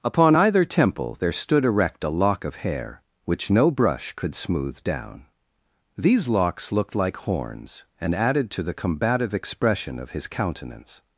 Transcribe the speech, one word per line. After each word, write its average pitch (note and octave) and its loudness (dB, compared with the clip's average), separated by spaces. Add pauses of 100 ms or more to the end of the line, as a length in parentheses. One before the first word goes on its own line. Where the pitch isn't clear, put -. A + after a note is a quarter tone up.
Upon D#3 6
either F#3+ 4
temple C#2 0
there E2+ 0
stood D3 2
erect G2+ 2
a D2+ 0
lock F#2+ 0
of - -6
hair, B1+ -6 (220)
which - -2
no A#2+ 6
brush A#2 0
could - -6
smooth C#2 -4
down. A#1 -6 (720)
These F#3 2
locks F#2 0
looked G2+ -2
like F#2 0
horns, A1+ -6 (140)
and F2 -2
added A#2+ 0
to F#2 -4
the F2 -4
combative G#2+ -2
expression F#2+ -2
of B1+ -12
his - -8
countenance. C2 -8 (160)